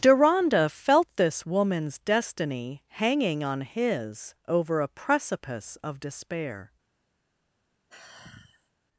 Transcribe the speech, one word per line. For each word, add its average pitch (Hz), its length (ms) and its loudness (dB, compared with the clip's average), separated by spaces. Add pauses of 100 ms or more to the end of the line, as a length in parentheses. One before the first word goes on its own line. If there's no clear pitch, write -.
Deronda 269 640 6
felt 294 480 2
this 165 300 0
woman's 170 540 -2
destiny 143 880 -4
hanging 214 560 -2
on 135 180 -4
his 135 720 -6 (140)
over 165 320 0
a 139 80 -2
precipice - 960 -6
of 143 160 -10
despair. 143 720 -10 (2250)